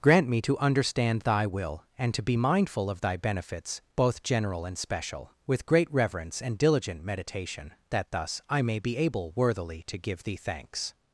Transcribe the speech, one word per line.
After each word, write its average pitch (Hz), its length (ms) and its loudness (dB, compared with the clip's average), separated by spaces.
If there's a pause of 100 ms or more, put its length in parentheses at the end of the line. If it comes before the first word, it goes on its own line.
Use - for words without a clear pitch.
Grant 156 260 8
me 120 140 2
to 139 160 2
understand 127 640 2
Thy 107 240 2
will 90 380 -4 (120)
and 127 200 0
to 113 80 -2
be 123 120 2
mindful 123 560 2
of 92 120 -4
Thy 90 160 0
benefits, 92 640 -6 (160)
both 127 260 2
general 101 400 0
and 92 140 -6
special, - 540 -8 (140)
with 131 200 -2
great 165 260 4
reverence 95 500 -2
and 117 160 -4
diligent 120 460 2
meditation, 92 680 -8 (160)
that 101 200 -2
thus - 380 -6
I 143 140 0
may 110 180 0
be 120 160 -4
able 113 400 -2
worthily 95 520 0
to 104 100 -8
give 92 260 -6
Thee 98 140 -6
thanks. - 560 -8 (200)